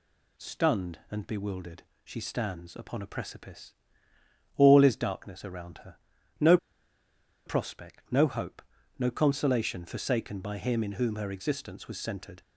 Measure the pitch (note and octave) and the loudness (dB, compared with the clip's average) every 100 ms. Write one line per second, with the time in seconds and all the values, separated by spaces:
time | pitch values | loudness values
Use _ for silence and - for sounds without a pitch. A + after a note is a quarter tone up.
0 | _ _ _ _ - - D#3+ G#2+ F2+ E2 | _ _ _ _ -16 0 2 2 -2 -8
1 | - G#2+ G2+ G#2+ G2+ F#2 F2 E2 _ _ | -8 -8 -4 -4 -4 -6 -8 -14 _ _
2 | - A2+ - - G#2+ E2+ F2 - - A2 | -12 -10 -6 -4 -4 -4 -10 -14 -10 -8
3 | G2 - A2+ - - - - _ _ _ | -8 -8 -10 -12 -16 -16 -20 _ _ _
4 | _ _ _ _ _ - C#3 C#3+ C#3 - | _ _ _ _ _ 6 10 12 10 4
5 | G#2+ F#2+ - F#2 G2 F2+ F2 - F#2 - | -4 -4 -10 -12 -10 -10 -10 -14 -16 -20
6 | _ _ _ _ D#3 F3 _ _ _ _ | _ _ _ _ 4 4 _ _ _ _
7 | _ _ _ _ - C3+ - - F2 - | _ _ _ _ -4 -4 -4 -14 -16 -18
8 | _ B2+ D3 B2 F2+ - - _ _ - | _ 2 2 0 -6 -10 -20 _ _ -4
9 | B2 - D3+ C3+ C#3+ B2 G#2+ F#2 F2 A2 | -4 2 2 2 0 0 -2 -8 -8 -8
10 | - A#2+ - G2+ G2+ G#2 B2 A#2 G#2 G2 | -2 -2 -2 -8 -6 -4 -2 -2 -2 -2
11 | A#2+ G#2+ G2+ G2 - C#3 - F#2+ - G#2 | -2 -2 -6 -4 -4 -4 -8 -14 -12 -8
12 | - G2 - F2+ _ | -6 -8 -10 -18 _